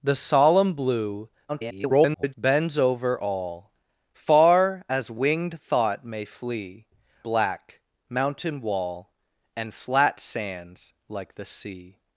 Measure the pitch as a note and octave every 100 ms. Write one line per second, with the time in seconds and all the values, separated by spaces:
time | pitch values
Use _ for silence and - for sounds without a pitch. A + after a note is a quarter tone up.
0 | C#3 C#3 - C#3+ D3 F3+ G3 C#3+ B2+ A#2+
1 | G#2 G2+ A2 _ - D3 A#2 G2 C3+ C3+
2 | D#3 D3+ C#3+ C3+ B2+ C#3+ E3 D3 C3 B2
3 | B2 B2 G2+ F#2+ F2+ E2+ _ _ _ _
4 | _ _ - D3+ E3 F3+ F#3+ F#3+ - C3
5 | A#2+ A2+ C#3 D#3+ F3 E3 _ C3 A2+ G2+
6 | A#2+ A2 G#2+ - A#2+ A#2 F#2+ G2 _ _
7 | _ _ A2+ A2+ G2+ F2+ _ _ _ _
8 | _ B2 C#3 C#3+ E3+ D3 A2 G2 F2+ F2
9 | F#2+ _ _ _ _ - A2 - - C3+
10 | C#3+ - - A#2+ G#2 F2+ F2 F#2 - _
11 | _ G#2 F#2 - G2 - G#2+ F#2 F2+ G2
12 | _